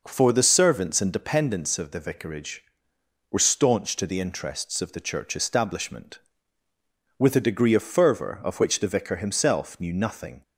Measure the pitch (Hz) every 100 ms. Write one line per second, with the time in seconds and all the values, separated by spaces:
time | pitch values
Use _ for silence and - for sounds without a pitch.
0 | - - 127 117 123 - 180 135 92 -
1 | 95 95 - 156 147 95 76 - 76 82
2 | 73 - 82 76 73 - _ _ _ _
3 | _ _ _ 98 - - 135 110 - -
4 | 87 92 92 - 73 - - - 90 85
5 | - 76 58 - - 120 107 80 - -
6 | - - _ _ _ _ _ _ _ _
7 | _ _ 131 131 117 95 117 110 - -
8 | 170 117 52 95 - - 107 - 104 98
9 | - 98 101 - 151 85 - - 87 90
10 | 107 - 78 62 _